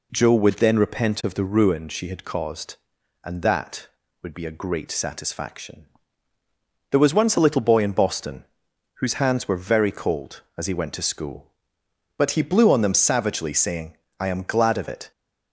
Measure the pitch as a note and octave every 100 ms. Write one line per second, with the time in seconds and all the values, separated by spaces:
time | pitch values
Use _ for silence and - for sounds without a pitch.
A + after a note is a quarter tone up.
0 | _ - A#2 A#2 G2+ F#2+ A2+ A2+ G#2 -
1 | A2+ G#2 G#2 - F#2+ G#2+ G2+ D#2+ D#2+ -
2 | F2 F2+ - F2+ D#2 D#2 - - _ _
3 | _ _ E2+ F2 F#2 F2 - - - _
4 | _ _ F2 D#2 D#2+ D#2+ F#2 E2 D2 -
5 | D#2 D2 - - C#2+ - - - D2+ _
6 | _ _ _ _ _ _ _ _ _ C#3
7 | C#3+ E3+ A3+ F3+ D#3 C#3 A#2 A2+ G#2 G2
8 | F#2+ - - C2 _ _ _ _ _ _
9 | B2 - C3+ B2+ - F2+ F#2 A2+ G#2 -
10 | G2 D#2 C2+ - _ - E2+ F2 D#2 -
11 | - - D2 B1+ _ _ _ _ _ _
12 | _ - C#3 D#3+ D3 G3 A3+ B2+ G#2 F#2+
13 | - B2+ G#2 - D#2+ D2 G2 E2+ D#2+ _
14 | _ _ F#2+ F2+ F#2+ A2+ A2+ G#2 E2+ -
15 | - _ _ _ _